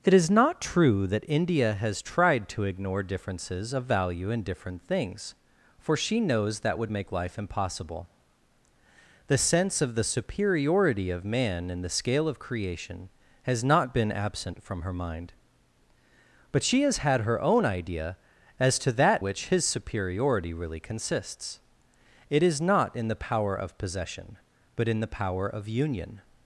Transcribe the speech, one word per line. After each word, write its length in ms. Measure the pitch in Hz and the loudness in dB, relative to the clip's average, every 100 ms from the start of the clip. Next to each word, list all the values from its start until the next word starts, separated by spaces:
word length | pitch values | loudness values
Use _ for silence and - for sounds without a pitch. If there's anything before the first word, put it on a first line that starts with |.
It 100 | - | 8
is 160 | 185 160 | 6 8
not 300 | 214 277 370 | 6 6 2
true 440 | - 180 151 98 95 | 0 6 6 6 2
that 180 | 104 - | -2 0
India 500 | 151 175 160 113 101 | 0 2 2 2 2
has 240 | 110 98 | -2 -4
tried 480 | - - 180 135 98 | -4 4 4 4 -2
to 140 | - | -2
ignore 400 | 98 92 98 95 | -2 -2 -2 -2
differences 680 | 92 95 - 92 - 92 113 | -2 -6 -6 -8 -6 -6 -4
of 140 | 135 | -6
value 460 | 127 104 92 87 95 | 0 0 0 -2 -2
in 100 | 117 | -2
different 400 | 98 90 92 90 | -4 -6 -8 -12
things, 540 | - 185 104 95 - - _ _ _ _ | -4 -2 -2 -8 -14 -16 _ _ _ _
for 160 | - | -2
she 240 | 151 - 226 | 0 0 0
knows 420 | 208 113 104 107 | 2 2 0 -2
that 180 | 110 98 | -4 -2
would 120 | 113 | -2
make 220 | 104 95 | -4 -2
life 260 | 92 90 - | -4 -4 -6
impossible. 720 | 104 - 95 - 82 82 87 _ _ _ _ _ _ _ _ _ - _ - | -6 -4 -4 -4 -8 -10 -12 _ _ _ _ _ _ _ _ _ -20 _ -2
The 80 | 135 | 0
sense 460 | - 170 190 - | 4 2 2 0
of 140 | 135 113 | -2 0
the 80 | |
superiority 1040 | 107 - - - 202 170 139 190 185 101 90 | -2 -4 -6 -2 0 2 2 2 2 2 -2
of 160 | 87 98 | -2 -2
man 440 | 117 117 87 87 | 0 0 -2 -4
in 120 | 90 | -4
the 80 | 90 | -4
scale 400 | - - 135 160 | -4 0 0 0
of 100 | - | -6
creation 680 | - 120 95 85 - 90 92 _ _ _ | -8 -4 -4 -6 -10 -14 -16 _ _ _
has 200 | - 120 | -4 0
not 300 | 127 160 127 | 4 4 4
been 200 | 123 107 | 0 0
absent 500 | 98 104 - 95 87 | 0 -4 -6 -10 -10
from 220 | - 90 | -8 -6
her 100 | 87 | -4
mind. 400 | 90 87 80 87 - _ _ _ _ _ _ _ _ _ _ _ | -4 -6 -6 -12 -18 _ _ _ _ _ _ _ _ _ _ _
But 140 | 139 | -2
she 180 | - 254 | 2 2
has 160 | 285 - | 2 2
had 240 | 151 131 | 2 2
her 180 | 107 117 | 2 0
own 260 | 151 233 156 | 2 4 2
idea 500 | 92 87 82 82 92 _ _ _ - | -2 -4 -6 -6 -10 _ _ _ 0
as 200 | 131 - | 2 2
to 120 | 139 | 0
that 300 | 117 165 220 | 4 4 4
which 280 | 98 98 - | -2 -6 0
his 140 | 185 | 0
superiority 920 | - - - 110 92 92 139 110 85 | 0 -4 -4 -4 -2 0 0 0 -2
really 240 | 82 82 80 | -6 -6 -8
consists. 800 | - 110 - 147 - - - - _ _ _ _ _ _ _ | -8 -8 -4 -4 -6 -12 -14 -14 _ _ _ _ _ _ _
It 100 | 147 | 2
is 180 | 175 143 | 4 2
not 380 | 175 196 107 127 | 2 2 2 -2
in 120 | 113 | -4
the 60 | |
power 400 | 113 - 113 104 | -4 -2 0 0
of 220 | 95 92 - | -2 -4 -6
possession 600 | 95 92 85 - 87 - _ _ _ | -6 -4 -6 -10 -16 -20 _ _ _
but 140 | - 113 | -2 0
in 100 | 110 | 0
the 80 | 110 | -2
power 400 | - 95 92 98 | -2 -2 -2 -4
of 200 | 107 104 | -6 -4
union. 540 | 113 151 110 85 101 _ _ | -2 0 -2 -6 -14 _ _